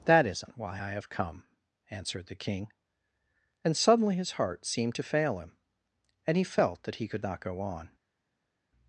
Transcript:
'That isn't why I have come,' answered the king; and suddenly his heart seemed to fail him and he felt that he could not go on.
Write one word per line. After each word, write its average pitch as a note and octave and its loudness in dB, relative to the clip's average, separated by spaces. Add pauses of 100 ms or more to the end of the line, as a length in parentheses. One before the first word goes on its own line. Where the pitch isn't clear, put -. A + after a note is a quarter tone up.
'That E3 8
isn't - -6
why G2+ -8
I G2+ -6
have G2+ -8
come,' F2 -4 (460)
answered F#2+ -8
the F#2+ -12
king; G2+ -6 (920)
and D#3+ 2
suddenly G#3+ 6
his F3+ -2
heart F#2 -2
seemed A#2 -2
to C#3 -6
fail D3+ 0
him E2 -14 (720)
and D#3+ 2
he F#3 2
felt B2 0
that - -8
he A2+ -4
could G2+ -4
not F#2 -4
go F2+ -6
on. F2 -8 (1000)